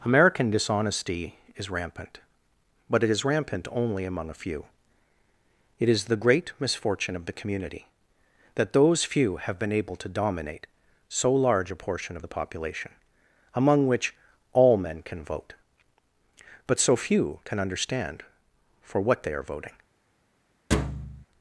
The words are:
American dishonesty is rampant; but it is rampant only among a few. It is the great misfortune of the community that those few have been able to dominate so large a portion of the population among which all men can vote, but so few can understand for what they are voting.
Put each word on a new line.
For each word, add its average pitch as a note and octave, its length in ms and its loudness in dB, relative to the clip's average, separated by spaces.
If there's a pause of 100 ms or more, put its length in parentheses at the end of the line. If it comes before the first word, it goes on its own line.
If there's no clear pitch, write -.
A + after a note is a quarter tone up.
American C#3 460 4
dishonesty G2+ 840 -2 (200)
is G2 140 -10
rampant; F2 520 -8 (680)
but A2+ 140 4
it A2 60 2
is G#2+ 140 2
rampant C#3 480 -2
only A2+ 320 -2
among F2 280 -6
a - 100 -16
few. D#2+ 240 -6 (1120)
It A#2 100 2
is A2 180 2
the A2+ 100 0
great B2 440 2
misfortune G#2 560 -4
of E2+ 120 -8
the G2 60 -8
community G2 540 -6 (680)
that A2 180 -2
those D#3 300 6
few G#2+ 340 0
have F#2+ 220 -6
been G#2 120 -4
able G#2 260 -2
to - 120 -12
dominate F2+ 560 -4 (420)
so - 240 0
large A#2+ 380 4
a G2 60 -6
portion F2 420 -6
of E2+ 80 -10
the E2+ 60 -14
population D#2+ 640 -8 (640)
among C#3 320 4
which - 280 0 (380)
all B2+ 240 8
men D#2+ 240 -6
can E2+ 220 -12
vote, - 320 -10 (1120)
but B2 120 0
so C3 160 4
few B2+ 480 0
can G#2+ 160 -6
understand F#2+ 600 -4 (640)
for - 180 -12
what A2+ 220 0
they D#2 100 -4
are C#2 100 -6
voting. - 340 -10 (1600)